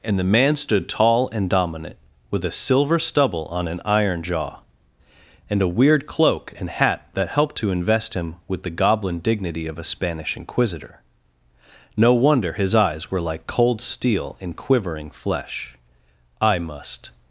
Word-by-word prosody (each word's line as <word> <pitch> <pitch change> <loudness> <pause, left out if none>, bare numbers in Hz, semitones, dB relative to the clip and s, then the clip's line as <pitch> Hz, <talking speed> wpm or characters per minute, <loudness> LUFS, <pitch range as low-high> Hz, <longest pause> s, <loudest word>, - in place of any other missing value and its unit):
And 105 -3 0
the 95 - 0
man 120 +10 +4
stood 140 -9 0
tall 115 +3 +3
and 100 -5 -2
dominant, 85 -4 -1 0.3
with - - -2
a - - -2
silver 140 +5 +4
stubble 140 - +1
on 90 +2 -4
an 85 +1 -6
iron 105 -5 +1
jaw, 80 -4 -4 0.9
and 100 -1 0
a 95 - +3
weird 140 +11 +4
cloak 160 - +1
and - - -7
hat - - +1
that - - -1
helped 150 +1 0
to 105 -3 -1
invest 110 +5 0
him 85 -2 -5
with 95 -2 -5
the 90 - -5
goblin 95 0 +1
dignity 85 -5 -2
of 80 -1 -8
a 85 - -1
Spanish 85 -4 -3
inquisitor; 105 -11 -4 0.9
no 120 +3 +6
wonder 125 - +3
his 100 +1 -1
eyes 95 -9 +2
were 95 -2 -1
like 80 -1 -5
cold 120 -2 +1
steel 115 -3 0
in 90 -3 -8
quivering 85 - -1
flesh. 60 - -6 0.6
"I 110 -3 +4
must 80 -4 -8
95 Hz, 165 wpm, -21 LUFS, 85-120 Hz, 0.9 s, no